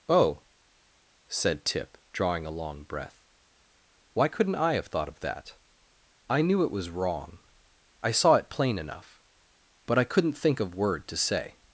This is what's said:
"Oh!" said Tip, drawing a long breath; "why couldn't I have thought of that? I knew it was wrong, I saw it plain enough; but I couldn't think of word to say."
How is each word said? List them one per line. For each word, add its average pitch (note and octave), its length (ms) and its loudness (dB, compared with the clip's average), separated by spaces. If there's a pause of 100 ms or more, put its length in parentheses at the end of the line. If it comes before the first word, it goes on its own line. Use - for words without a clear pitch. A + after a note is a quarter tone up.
"Oh!" B2 320 4 (840)
said - 360 -2
Tip, - 340 -6 (140)
drawing F2 340 -2
a D#2 60 -8
long D#2 320 -8
breath; C#2+ 380 -10 (920)
"why B2+ 140 4
couldn't F#3+ 280 0
I D#3+ 180 2
have F#2+ 140 0
thought D#2 200 -2
of - 120 -14
that? - 360 -8 (760)
I C3+ 120 2
knew F#3 220 2
it - 80 0
was F#2 180 -4
wrong, E2+ 500 -4 (640)
I A#2 80 0
saw D#3+ 240 6
it - 140 0
plain B2+ 300 -2
enough; - 420 -12 (640)
but A#2 120 4
I B2+ 60 6
couldn't E3 300 2
think C#3+ 260 0
of F2+ 160 -2
word F#2 340 -2
to E2 80 -8
say." - 380 -2 (180)